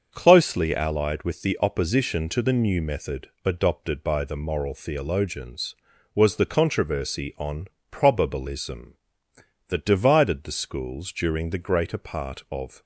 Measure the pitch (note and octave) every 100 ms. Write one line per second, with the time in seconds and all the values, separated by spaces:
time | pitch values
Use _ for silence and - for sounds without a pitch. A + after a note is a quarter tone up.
0 | _ - E3 F3+ - F2+ D#2+ - D#2 D#2
1 | D2+ D2+ E2+ - G2 - G2+ - F2 B2
2 | B2+ E2+ D#2+ - A#2 B2+ A2 F2+ D#2 C#2+
3 | - C#2 - _ F#2+ F2 F2+ E2+ - C#2+
4 | - D2+ C#2 D2 D#2 D2+ C#2 C2+ - C#2+
5 | C#2 F#2 G2 - B1 B1 - - _ _
6 | _ - G#3+ - - - E3 - D#2 C#2+
7 | C2+ - C#2+ - D2+ D2+ F#2 _ _ -
8 | C#3+ A2 D#2 C#2 C2+ C#2 - B1 A#1 _
9 | _ _ _ - _ _ _ E2+ - F#2+
10 | A#2+ D#3 B2 C#2+ - - - C#2+ B1+ C2+
11 | F2+ - E2+ D#2+ E2 F2+ E2+ F2 E2+ G#2
12 | - D#2+ C2+ C2 - C#2 C2 -